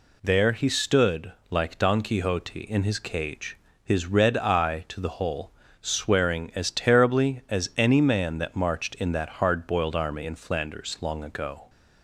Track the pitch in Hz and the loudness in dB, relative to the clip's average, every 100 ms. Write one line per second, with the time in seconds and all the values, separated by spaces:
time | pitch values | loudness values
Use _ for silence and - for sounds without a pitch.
0 | _ _ - 95 110 117 135 - - 139 | _ _ 2 4 4 2 -2 -2 2 2
1 | 110 82 90 - _ 85 82 - 95 107 | 4 0 -10 -20 _ -2 -2 0 2 2
2 | 107 104 90 90 - - - 107 101 104 | 0 -2 0 -2 -6 -12 -4 -2 0 -4
3 | - 82 78 - - - _ _ - 98 | -6 -6 -6 -8 -14 -16 _ _ 0 0
4 | 85 101 110 120 110 90 82 80 - - | 2 4 4 2 2 2 2 -4 -10 -8
5 | 90 - 90 71 - _ _ _ - - | -8 -4 -4 -4 -12 _ _ _ -6 -4
6 | - 95 87 82 82 95 90 - - 120 | 4 4 4 0 -4 -6 -4 -2 4 6
7 | 123 131 135 127 - 101 - - 117 139 | 6 2 0 -4 -4 -4 -2 2 4 6
8 | 147 104 85 80 82 95 87 82 - - | 4 2 0 -4 -6 -2 -2 -2 -6 -4
9 | 90 80 78 - 95 85 - 87 80 82 | -2 -2 -4 -2 0 0 -2 -2 0 -2
10 | 78 73 80 80 - 85 76 78 - - | -4 -6 -8 -10 -6 -6 -6 -10 -12 -8
11 | 80 78 76 - 73 73 - _ _ _ | -6 -6 -10 -8 -8 -10 -20 _ _ _